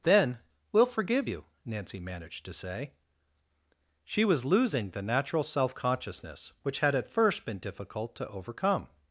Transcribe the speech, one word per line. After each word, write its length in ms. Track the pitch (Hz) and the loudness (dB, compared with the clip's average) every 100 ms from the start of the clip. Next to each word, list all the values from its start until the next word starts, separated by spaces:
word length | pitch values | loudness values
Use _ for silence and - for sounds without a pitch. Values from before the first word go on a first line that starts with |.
"Then, 360 | 165 202 135 120 _ _ _ | 6 6 4 -4 _ _ _
we'll 140 | 208 | 4
forgive 440 | 247 - 185 254 220 | 4 2 0 0 0
you," 180 | 82 - _ | -6 -8 _
Nancy 340 | 120 107 95 95 | -6 -6 -6 -8
managed 460 | 90 90 80 - | -8 -8 -10 -12
to 80 | - | -10
say. 400 | - 92 95 139 _ _ _ _ _ _ _ _ _ _ _ | -8 -6 -6 -8 _ _ _ _ _ _ _ _ _ _ _
She 200 | - - | -6 0
was 200 | 214 147 | 4 2
losing 460 | 127 202 254 135 101 | 4 4 4 0 -2
the 120 | 104 | -4
natural 400 | 101 123 139 165 | 0 0 2 -2
self 320 | - 143 131 | 0 0 0
consciousness 760 | - 127 127 - - 82 73 - _ | 0 -2 -2 -4 -10 -12 -12 -14 _
which 160 | 143 - | -6 0
had 160 | 147 | 2
at 140 | 139 - | 2 0
first 360 | - 220 - | 2 2 2
been 140 | - 101 | -6 -6
difficult 560 | 104 - 101 110 113 - | -8 -8 -8 -6 -6 -8
to 120 | - | -8
overcome. 600 | 101 90 - 196 165 - _ _ | -8 -10 -2 0 0 -2 _ _